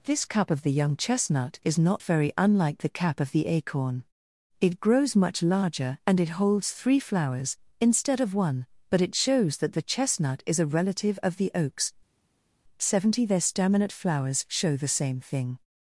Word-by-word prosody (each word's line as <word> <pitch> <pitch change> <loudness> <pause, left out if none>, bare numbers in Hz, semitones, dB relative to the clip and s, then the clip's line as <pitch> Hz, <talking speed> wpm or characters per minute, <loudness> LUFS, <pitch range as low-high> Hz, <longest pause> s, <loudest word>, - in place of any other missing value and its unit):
This 290 +1 0
cup 205 -4 -1
of 155 -4 -1
the 145 - +1
young 145 0 0
chestnut 165 - -1
is 160 0 0
not 175 +5 +2
very 155 -6 +1
unlike 185 -6 +3
the 155 - -5
cap 175 -4 -1
of 140 -2 -3
the 155 - +1
acorn. 130 -6 -3 0.6
It 180 -1 +2
grows 250 +4 +3
much 185 -3 +2
larger 170 -8 0
and 185 -2 +4
it 170 +1 -3
holds 200 -1 +2
three 270 +2 +2
flowers, 135 - -3 0.2
instead 235 +3 +3
of 210 -7 -1
one, 150 -11 -1 0.2
but 185 -1 +3
it 180 - 0
shows 245 - +2
that 155 - -3
the 160 - -2
chestnut 160 - -1
is 165 +2 +1
a 165 - +1
relative 195 +6 -1
of 185 -3 -1
the 190 0 -2
oaks. 155 -7 -1 0.9
Seventy 220 +3 +2
Their 195 -4 +1
staminate 200 +4 +2
flowers 135 -7 -2
show 160 -7 0
the 145 - -5
same 130 -1 0
thing. 125 -1 -6
175 Hz, 180 wpm, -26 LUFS, 145-200 Hz, 0.9 s, and